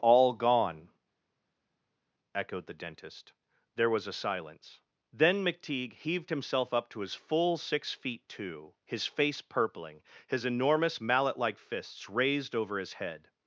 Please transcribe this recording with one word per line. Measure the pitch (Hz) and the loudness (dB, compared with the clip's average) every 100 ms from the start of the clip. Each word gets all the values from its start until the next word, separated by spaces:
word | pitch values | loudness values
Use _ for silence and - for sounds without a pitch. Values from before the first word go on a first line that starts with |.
"All | 117 123 127 | 8 8 8
gone," | 113 120 120 98 80 87 _ _ _ _ _ _ _ _ _ _ _ _ _ _ | 4 4 6 4 0 -12 _ _ _ _ _ _ _ _ _ _ _ _ _ _
echoed | 98 95 95 85 | -8 -6 -8 -8
the | |
dentist. | 80 85 78 80 - - _ _ _ _ - | -12 -12 -12 -16 -18 -20 _ _ _ _ 0
There | 117 | 2
was | 110 98 | 2 -2
a | |
silence. | 92 110 92 78 80 - - _ _ _ | -4 -4 -4 -6 -16 -20 -20 _ _ _
Then | 113 160 202 | 2 2 4
McTeague | 185 175 - 135 127 | -2 -4 -6 -6 -6
heaved | - 156 180 151 | -8 -4 -4 -4
himself | 147 - 131 123 | -6 -2 -2 0
up | 120 - | -2 -2
to | 117 | -8
his | 98 | -8
full | - - 156 175 165 | -8 -2 2 2 0
six | - 151 - | -2 -4 -4
feet | - 131 117 - | -8 -8 -10 -14
two, | - 98 78 78 _ | -8 -8 -8 -14 _
his | _ 117 - | _ -6 -4
face | - 147 139 | 0 0 -2
purpling, | - - 113 - 80 76 _ - _ | -4 0 0 -2 -12 -14 _ -20 _
his | 127 | -2
enormous | 123 123 135 156 165 - | 0 2 4 4 2 -2
mallet | 113 127 139 123 | 2 2 2 0
like | 120 - | -2 -2
fists | - 104 - - - | -8 -8 -8 -16 -6
raised | 107 131 143 131 | 0 2 0 -2
over | 117 101 101 | -4 -2 -4
his | 92 | -6
head. | - 92 80 _ _ | -8 -8 -8 _ _